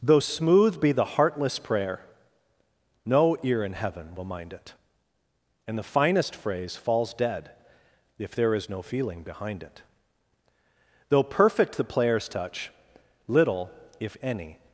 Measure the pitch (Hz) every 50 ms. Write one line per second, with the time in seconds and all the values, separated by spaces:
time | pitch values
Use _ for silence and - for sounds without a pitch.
0 | 120 127 156 147 135 - - - 160 160 175 196 214 226 180 156 151 147 139 123
1 | 104 - - - 147 165 156 147 143 127 - - - - 113 104 98 95 92 -
2 | - - _ _ _ _ _ _ _ _ _ _ _ _ _ _ _ _ _ _
3 | _ 107 127 143 165 165 165 - - 127 123 113 104 95 92 - 113 98 - 90
4 | 78 80 87 92 92 95 92 87 85 85 95 87 _ - - _ _ _ _ _
5 | _ _ _ _ _ _ _ _ _ _ _ _ _ - 110 110 104 - - 143
6 | 143 165 190 190 156 - - - - 107 95 90 90 90 - - - 120 113 117
7 | 117 107 - - 120 117 113 85 73 - - _ _ _ _ _ _ _ _ _
8 | _ _ _ - 104 92 - 127 117 113 110 104 92 - 101 95 92 - 120 131
9 | 135 107 85 85 80 87 82 - 101 107 104 87 80 73 _ - - _ _ _
10 | _ _ _ _ _ _ _ _ _ _ _ _ _ _ _ _ _ _ _ _
11 | _ _ 143 139 135 - - - 196 220 - - 190 156 - - 131 - - 135
12 | 120 120 117 110 - - - 98 90 92 - - - - _ _ _ _ _ -
13 | _ _ _ _ _ - 117 151 165 127 95 90 90 90 - - - - - _
14 | 113 104 - - - 131 120 98 85 78 78 _ _ _